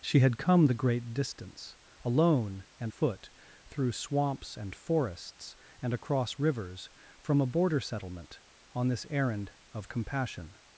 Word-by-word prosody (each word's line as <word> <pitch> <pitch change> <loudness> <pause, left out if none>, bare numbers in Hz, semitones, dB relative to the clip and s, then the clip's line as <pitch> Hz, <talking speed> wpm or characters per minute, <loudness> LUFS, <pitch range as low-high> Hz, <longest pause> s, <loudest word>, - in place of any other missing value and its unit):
She 145 - +5
had 130 -3 +6
come 180 +1 +7
the 135 - +5
great 120 -1 0
distance, 140 +1 -6 0.3
alone 120 - +3
and 115 -3 -5
foot, 105 - -2 0.4
through 130 -5 -1
swamps 140 +3 -2
and 100 -3 -9
forests, 135 - -3 0.3
and 125 -1 -2
across 130 -1 -1
rivers, 110 -12 -2 0.3
from 145 0 +3
a 135 - +3
border 165 +1 +2
settlement, 90 -8 -9 0.3
on 125 +1 +1
this 125 -3 -2
errand 125 -9 -1 0.2
of 105 -4 -9
compassion. 115 - -5
125 Hz, 140 wpm, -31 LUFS, 110-140 Hz, 0.4 s, come